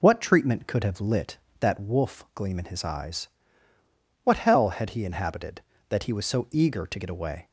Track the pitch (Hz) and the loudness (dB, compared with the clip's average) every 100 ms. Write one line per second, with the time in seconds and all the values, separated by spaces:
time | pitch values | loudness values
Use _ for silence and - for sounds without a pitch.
0 | 190 233 - 175 131 113 - 123 107 90 | 8 6 4 4 4 -2 -2 -2 -2 -2
1 | 101 110 - - _ _ 110 92 101 127 | 0 0 -2 -14 _ _ 0 0 -2 0
2 | 127 - - - 98 90 87 - 82 76 | 0 -6 -18 -8 -4 -4 -6 -8 -6 -6
3 | 73 - - _ _ _ _ _ _ _ | -8 -10 -12 _ _ _ _ _ _ _
4 | _ _ - 226 - 147 104 - 110 117 | _ _ 0 2 6 4 4 -2 -6 -4
5 | 98 82 90 87 80 - _ _ _ 104 | -6 -4 -6 -6 -12 -14 _ _ _ -2
6 | - 104 - 127 120 156 160 110 - - | -2 -4 -2 -2 0 0 2 0 -8 -8
7 | 90 87 82 76 - | -8 -6 -6 -6 -12